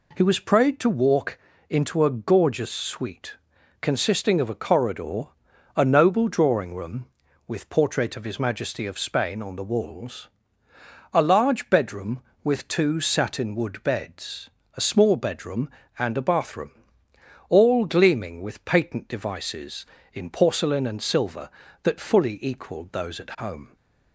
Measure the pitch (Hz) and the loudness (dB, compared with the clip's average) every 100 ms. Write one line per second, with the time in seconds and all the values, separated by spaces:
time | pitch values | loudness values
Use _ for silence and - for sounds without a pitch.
0 | _ - 190 - - 208 277 277 240 135 | _ 0 2 2 2 4 4 2 -2 2
1 | 131 139 - - _ _ _ 151 143 160 | 2 2 0 -12 _ _ _ 0 0 2
2 | 151 120 - 185 160 123 110 - - - | 2 0 4 4 4 0 -8 -6 -8 -6
3 | 120 - - - _ _ _ _ - 135 | -8 -8 -18 -18 _ _ _ _ -2 0
4 | - 185 - 180 113 104 - 165 117 95 | 0 0 2 2 0 -6 2 2 2 -2
5 | 78 98 151 _ _ _ _ - 135 139 | -6 -6 -8 _ _ _ _ 0 6 6
6 | 175 202 226 - 151 113 90 90 85 117 | 6 4 0 2 2 2 -2 -8 -8 -10
7 | 123 _ _ _ - 110 - - 147 - | -12 _ _ _ -12 -10 -2 0 0 0
8 | 117 123 110 104 127 110 110 - 104 95 | -4 -4 -10 -4 -4 -2 -8 -6 -8 -6
9 | - 135 92 101 101 92 98 117 78 90 | -4 -2 -2 -6 -10 -10 -4 -4 -4 -12
10 | 120 - - _ _ _ _ _ - - | -14 -14 -20 _ _ _ _ _ -20 -20
11 | _ 175 156 190 262 240 - 180 127 101 | _ 0 4 4 4 -2 2 2 2 -6
12 | 98 127 _ _ 147 139 - - 151 160 | -6 -8 _ _ -2 -2 -2 -2 0 0
13 | - - 123 - 113 104 113 95 - 117 | 0 0 0 -2 -6 -4 -6 -4 -2 -2
14 | - - - - - _ _ - - - | -6 -16 -14 -14 -16 _ _ -4 0 4
15 | 214 156 113 87 90 101 143 - _ - | 4 4 -2 -6 -8 -6 -6 -10 _ -4
16 | 120 117 131 175 - - 73 _ _ _ | -4 -2 0 -2 -2 -12 -14 _ _ _
17 | _ _ _ - _ 185 233 247 185 170 | _ _ _ -20 _ 6 6 4 2 4
18 | 185 135 90 85 98 - - 175 151 117 | 4 4 -4 -8 -10 -10 0 2 2 -8
19 | - 110 104 92 - 80 71 - - - | -8 -6 -6 -6 -8 -10 -12 -14 -16 -20
20 | _ - 87 - 175 - 151 143 127 107 | _ -12 -12 2 2 2 -2 -2 -2 -4
21 | - 151 101 87 - - - _ 170 - | -2 0 -2 -8 -16 -20 -20 _ -2 -2
22 | - 214 131 104 135 123 - 80 90 95 | 2 2 2 -4 -6 -8 -10 -12 -8 -8
23 | 85 85 - - 113 78 71 _ _ _ | -8 -10 -14 -10 -10 -10 -16 _ _ _
24 | _ | _